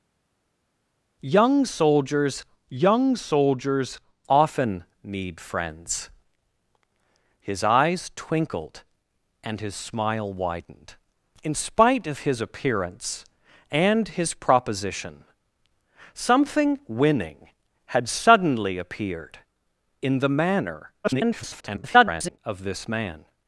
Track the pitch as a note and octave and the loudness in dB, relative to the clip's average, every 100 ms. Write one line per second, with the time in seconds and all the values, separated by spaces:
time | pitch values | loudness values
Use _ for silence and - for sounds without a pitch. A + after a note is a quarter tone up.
0 | _ _ _ _ _ _ _ _ _ _ | _ _ _ _ _ _ _ _ _ _
1 | _ _ C3+ F3+ A#3+ C#4+ C4 - D#3 D3 | _ _ 2 4 6 4 0 2 4 4
2 | C3+ D3 C#3+ - - _ _ B2+ F3+ A3+ | 2 0 0 -4 -14 _ _ 2 4 4
3 | C4+ B3 - D3+ C#3 C3 C#3 C#3 B2+ - | 2 0 0 2 2 2 0 -2 -2 -8
4 | _ _ - C#3 D#3 - A#2+ F2+ - _ | _ _ 0 2 4 0 -2 -2 -10 _
5 | G#2 G2 F#2 E2 - F#2 E2+ D#2+ E2+ - | -10 -8 -8 -10 -8 -6 -6 -8 -10 -10
6 | - - _ _ _ _ _ _ _ _ | -10 -20 _ _ _ _ _ _ _ _
7 | _ _ _ _ - G2 G#2+ B2 D#3 F3+ | _ _ _ _ -8 -2 4 4 4 -2
8 | - - - D#3+ D#3+ F2+ D#2 - _ _ | -8 -16 -4 -2 -2 -6 -10 -18 _ _
9 | _ _ _ _ A2+ G#2 G#2 - - A#2 | _ _ _ _ -10 -8 -8 -10 -10 -4
10 | G#2+ A2 G#2 F#2 F2+ E2+ - - - - | -2 -2 -6 -4 -4 -4 -10 -20 -20 -20
11 | _ _ _ _ D#3+ D3 - - A3+ C4 | _ _ _ _ -6 -6 -2 4 6 4
12 | D#3+ C#3 D3 B2 G#2+ - C#3 G#2+ F2+ F#2+ | -4 -4 -4 -2 -4 -4 -2 -2 -4 -8
13 | - - - _ _ _ _ D3 F#3+ A3 | -12 -12 -16 _ _ _ _ 0 2 2
14 | G#3 - E3 - - B2+ B2+ G2 G2 - | -2 -4 -6 -4 4 4 4 -4 -6 -8
15 | F2+ D2 - _ _ _ _ _ _ _ | -12 -16 -20 _ _ _ _ _ _ _
16 | - - - B3+ C#4+ D4+ D4 C#4 - A2+ | -20 -8 2 4 4 2 0 -2 -6 2
17 | D3+ C#3+ E2 C#2 - _ _ _ _ B2 | 2 2 -4 -12 -20 _ _ _ _ -2
18 | B2 - - A3+ F3 A#2+ G2 F2+ F2 - | -2 0 6 6 6 0 -2 -6 -8 -6
19 | G#2 E2 D2 - _ _ _ _ _ _ | -6 -6 -10 -20 _ _ _ _ _ _
20 | C3+ C3 C3+ C#3+ F3 G3 G2 D#2 - _ | -2 0 0 0 0 0 -4 -10 -16 _
21 | - C3 A#3 G#3+ - - - G2+ - B3 | -2 0 0 -2 -10 -14 -10 -10 2 4
22 | A3+ E2 - - - F#2 G2 F#2 - A2+ | 4 0 -6 -6 -10 -6 -6 -6 -6 -6
23 | G#2 D#2 - _ | -6 -10 -20 _